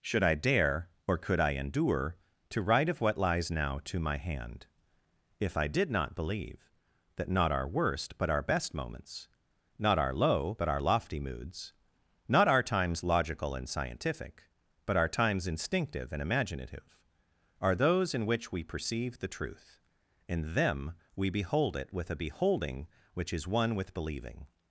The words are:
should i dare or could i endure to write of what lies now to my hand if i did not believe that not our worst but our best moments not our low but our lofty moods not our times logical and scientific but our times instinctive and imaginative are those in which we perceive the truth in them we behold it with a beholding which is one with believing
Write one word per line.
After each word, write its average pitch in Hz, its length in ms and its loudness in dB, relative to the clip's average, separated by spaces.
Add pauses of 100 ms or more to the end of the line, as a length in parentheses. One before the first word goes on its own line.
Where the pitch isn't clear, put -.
should 107 200 2
i 82 100 6
dare 82 560 2 (180)
or 90 120 2
could 90 200 0
i 76 120 4
endure 71 640 0 (320)
to 110 140 -2
write 120 260 4
of 175 120 -4
what 107 180 2
lies 87 320 2
now 71 340 -2
to - 140 -4
my 73 180 0
hand 65 480 -6 (720)
if 95 160 0
i 76 120 4
did 156 240 0
not 87 240 0
believe 82 560 -4 (460)
that - 120 -4
not 90 220 4
our 67 160 2
worst 92 500 -2
but 85 120 2
our 73 120 4
best 156 320 -2
moments 62 540 -8 (500)
not 104 220 2
our 67 140 2
low 95 420 2
but 82 120 0
our 71 120 2
lofty 85 400 2
moods 67 540 -8 (540)
not 175 200 6
our 131 160 4
times 90 400 0
logical 80 500 2
and 65 160 -6
scientific - 800 -6 (380)
but 98 100 2
our 82 100 6
times 98 400 0
instinctive 80 640 -2
and 73 100 -4
imaginative 82 840 -4 (580)
are 95 140 4
those 170 400 2
in 113 100 0
which 117 260 0
we 85 120 -4
perceive 117 560 -4
the - 80 -4
truth - 540 -8 (460)
in 80 280 -2
them 82 380 0 (220)
we 98 140 0
behold 101 480 0
it 67 160 -6
with 90 160 -4
a 85 60 -2
beholding 80 720 -2 (260)
which 87 180 -4
is 80 160 -4
one 113 280 2
with 95 180 -4
believing 67 540 -6 (240)